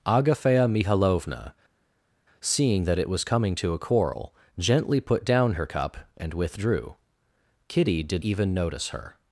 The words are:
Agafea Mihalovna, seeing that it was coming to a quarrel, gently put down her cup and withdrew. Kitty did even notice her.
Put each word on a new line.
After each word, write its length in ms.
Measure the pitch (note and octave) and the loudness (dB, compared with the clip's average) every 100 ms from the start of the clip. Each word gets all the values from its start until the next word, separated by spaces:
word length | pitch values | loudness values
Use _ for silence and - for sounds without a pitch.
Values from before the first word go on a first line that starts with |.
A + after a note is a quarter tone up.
Agafea 760 | - A#2 C#3+ D3 C3+ B2+ B2 G#2+ | 2 2 2 2 4 4 4 2
Mihalovna, 680 | G2 G2+ F#2+ F2+ - B1 G#1+ _ _ _ _ _ _ _ _ _ | 2 4 4 2 -2 -10 -12 _ _ _ _ _ _ _ _ _
seeing 420 | - - C#3 G2 | -4 0 2 2
that 160 | F2 F2 | 2 0
it 100 | - | 0
was 140 | F#2 | -2
coming 320 | - A#2 G#2 F2+ | 0 0 0 -2
to 160 | F2+ | -2
a 60 | E2 | -4
quarrel, 540 | - A#2+ D#2+ - - _ _ - | 0 0 0 -4 -12 _ _ -6
gently 400 | F2 C#3 - C#3 | 0 0 2 -2
put 240 | - A#2+ | 0 -2
down 300 | - B2 A#2+ | 2 2 2
her 140 | E2+ D2 | 0 -4
cup 300 | D2+ C#2 - - - | -4 -6 -8 -20 -10
and 160 | E2 | -8
withdrew. 640 | D#2+ F2 - G#2+ F#2 - - _ _ _ _ _ _ _ | -4 -4 -2 -2 -2 -4 -18 _ _ _ _ _ _ _
Kitty 340 | E3+ D3 E2 | 0 2 0
did 220 | D#2 F#2 | -2 -4
even 300 | G#2 G2+ G2 | -2 0 0
notice 360 | F#2 E2+ D#2 - | 0 -2 -4 -8
her. 300 | - - _ _ | -10 -12 _ _